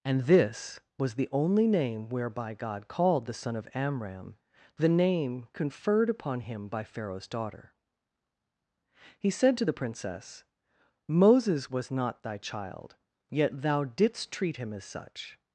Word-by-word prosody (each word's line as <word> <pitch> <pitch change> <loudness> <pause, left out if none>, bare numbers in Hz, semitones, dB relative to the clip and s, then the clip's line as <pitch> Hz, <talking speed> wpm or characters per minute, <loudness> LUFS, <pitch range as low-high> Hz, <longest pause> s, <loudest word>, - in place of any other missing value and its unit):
And 135 0 +1
this 130 - +4 0.2
was 135 -4 -2
the 130 0 -1
only 180 +11 +4
name 120 - 0
whereby 120 -2 -5
God 105 -1 -8
called 175 -8 +2
the 120 - -7
son 115 +1 -6
of 110 -1 -7
Amram, 125 -9 -5 0.4
the 160 +2 +4
name 165 -9 +2
conferred 210 +10 +1
upon 140 - -3
him 110 -3 -9
by 110 0 -5
Pharaoh's 100 -4 -9
daughter. 110 -3 -8 1.4
He 200 - +1
said 255 +6 +4
to 235 - 0
the 155 - +1
princess: 125 -6 -8 0.6
"Moses 190 - +6
was 125 -1 -4
not 125 -3 -3
thy 105 -2 -7
child, 100 -2 -10 0.3
yet 140 -1 0
thou 145 -1 +2
didst 210 - 0
treat 175 -6 -2
him 120 -4 -8
as 100 -1 -10
such. - - -12
130 Hz, 145 wpm, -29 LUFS, 115-170 Hz, 1.4 s, Moses